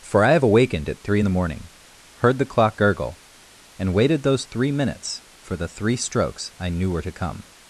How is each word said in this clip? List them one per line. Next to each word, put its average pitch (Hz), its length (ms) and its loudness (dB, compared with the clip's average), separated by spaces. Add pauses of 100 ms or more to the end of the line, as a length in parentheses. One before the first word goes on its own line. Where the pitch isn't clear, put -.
For 104 240 2
I 127 60 4
have 160 120 4
awakened 107 460 4
at - 160 -8
three 104 160 0
in 104 60 2
the 98 100 2
morning, 90 360 -4 (460)
heard 127 220 2
the 135 80 0
clock 110 320 0
gurgle, 87 420 0 (600)
and 92 160 -2
waited 135 300 2
those 135 220 0
three 131 260 -4
minutes - 520 -6 (160)
for - 160 -8
the 82 140 -6
three 117 260 -2
strokes - 640 -4
I 90 100 -4
knew 90 220 -2
were 80 100 -4
to 87 120 -10
come. 92 320 -10 (240)